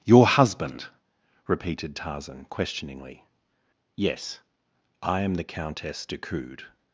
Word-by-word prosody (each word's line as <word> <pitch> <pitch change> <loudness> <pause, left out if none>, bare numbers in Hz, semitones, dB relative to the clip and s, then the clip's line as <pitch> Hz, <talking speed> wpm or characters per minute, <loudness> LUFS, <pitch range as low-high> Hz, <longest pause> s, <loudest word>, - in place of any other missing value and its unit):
"Your 120 +3 +12
husband?" 115 -3 +4 0.6
repeated 75 -3 -3
Tarzan 75 -3 -9
questioningly. 65 -1 -7 0.7
"Yes. - - -2 0.6
I 90 +2 0
am 95 -2 0
the 85 - -3
Countess 80 -3 -7
de - - -7
Coude." 65 +1 -8
85 Hz, 105 wpm, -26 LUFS, 70-100 Hz, 0.7 s, Your